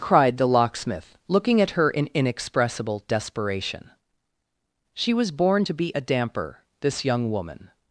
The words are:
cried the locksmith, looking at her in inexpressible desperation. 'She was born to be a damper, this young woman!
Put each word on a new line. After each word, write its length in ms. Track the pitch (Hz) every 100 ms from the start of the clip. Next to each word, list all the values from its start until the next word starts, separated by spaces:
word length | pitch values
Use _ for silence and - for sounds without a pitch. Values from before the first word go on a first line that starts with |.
cried 360 | - 180 131 127
the 100 | 131
locksmith, 680 | 123 117 - 123 87 - _ -
looking 340 | 190 220 226
at 100 | 190
her 200 | - 151
in 180 | 151 147
inexpressible 880 | 151 127 - - 135 120 - 110 104 -
desperation. 840 | 110 - - 104 98 - - 82 _ _ _ _ _ _ _ _ _ _
'She 180 | - -
was 160 | 233 220
born 340 | 143 180 202
to 140 | 196
be 180 | 156 170
a 80 | 147
damper, 580 | 127 131 120 - 78 - _ _
this 200 | 143 -
young 280 | 135 120 117
woman! 400 | 104 85 69 101 _ _